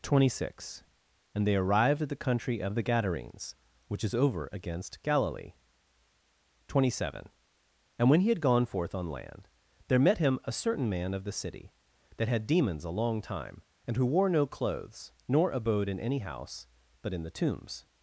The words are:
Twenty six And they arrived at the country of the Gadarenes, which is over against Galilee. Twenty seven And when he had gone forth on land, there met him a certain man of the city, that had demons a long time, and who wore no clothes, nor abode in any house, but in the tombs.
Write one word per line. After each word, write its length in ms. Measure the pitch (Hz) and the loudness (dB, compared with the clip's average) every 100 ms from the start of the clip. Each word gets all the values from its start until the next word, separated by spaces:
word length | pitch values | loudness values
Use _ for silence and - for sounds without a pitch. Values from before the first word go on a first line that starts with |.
Twenty 540 | - 139 135 - - - | 4 4 4 2 -6 -6
six 280 | - - _ _ _ _ _ | -14 -14 _ _ _ _ _
And 100 | 104 | 0
they 100 | 104 | 2
arrived 460 | 98 92 101 123 147 | 4 4 4 4 2
at 80 | 147 | -2
the 60 | |
country 440 | 143 - 120 - 113 | -4 0 0 -2 -4
of 140 | 98 | -2
the 80 | 107 | -2
Gadarenes, 720 | 110 117 104 78 58 - - - _ _ _ | 0 0 0 -2 -6 -12 -14 -16 _ _ _
which 160 | 104 | -4
is 120 | 104 | -2
over 340 | 117 139 92 71 | 2 2 0 -6
against 520 | 92 87 85 - - | -8 -6 -6 -8 -8
Galilee. 500 | - 147 95 55 50 _ _ _ _ _ _ _ _ _ _ _ _ | -2 0 0 -4 -12 _ _ _ _ _ _ _ _ _ _ _ _
Twenty 340 | 139 131 - | 2 2 0
seven 280 | 80 52 - _ _ _ _ _ _ - | -6 -6 -16 _ _ _ _ _ _ 2
And 100 | 123 | 6
when 120 | 160 | 6
he 80 | 208 | 4
had 120 | 202 | 2
gone 240 | 139 120 | 4 4
forth 300 | 123 95 85 | 2 -2 -2
on 160 | 95 85 | -4 -4
land, 360 | 67 50 50 - _ _ _ - | -6 -10 -16 -20 _ _ _ 0
there 100 | 127 | 4
met 180 | 151 208 | 6 4
him 220 | 147 131 | 2 0
a 80 | - | -2
certain 380 | - 226 226 120 | -2 -2 0 0
man 240 | 90 90 | 0 -2
of 100 | 95 | -4
the 80 | 98 | -4
city, 420 | - 90 - - _ _ _ _ - | -6 -8 -10 -16 _ _ _ _ -4
that 100 | 113 | 0
had 180 | 117 | 0
demons 380 | 107 175 117 78 | 2 2 2 -2
a 60 | 82 | -4
long 320 | 92 117 110 | -2 -2 -2
time, 400 | - 90 62 - _ _ - | -4 -8 -8 -14 _ _ -4
and 100 | 120 | 0
who 100 | 127 | 2
wore 220 | 160 196 | 2 2
no 180 | 165 143 | 2 0
clothes, 680 | - 117 71 50 - - _ - | -2 -2 -2 -8 -16 -18 _ 0
nor 240 | 139 180 | 2 2
abode 380 | 127 113 104 98 | 0 0 2 0
in 120 | 95 | -2
any 180 | 117 139 | -2 -2
house, 500 | 95 64 69 - - _ _ _ | -4 -8 -10 -14 -18 _ _ _
but 100 | 107 | -6
in 100 | 90 | -4
the 80 | 80 | -6
tombs. 560 | - 165 67 - - _ _ | -2 -2 -2 -8 -16 _ _